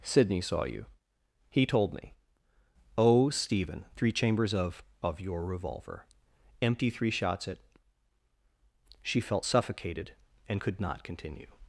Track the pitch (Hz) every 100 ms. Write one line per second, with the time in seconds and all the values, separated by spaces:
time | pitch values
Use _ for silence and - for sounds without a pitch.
0 | - 139 104 92 - 82 67 52 52 -
1 | _ _ _ _ _ 135 131 120 101 -
2 | - - _ _ _ _ _ _ _ -
3 | 117 120 139 - - 98 90 - - -
4 | 117 - 117 110 107 101 90 - - _
5 | 90 82 92 85 87 90 82 - - 87
6 | - _ _ _ - - 117 110 123 -
7 | 113 - 95 92 - - _ _ _ _
8 | _ _ _ _ _ _ _ _ _ -
9 | - 120 - 101 - 123 - - 87 85
10 | - - _ _ - 101 - 92 90 71
11 | - 85 78 69 - -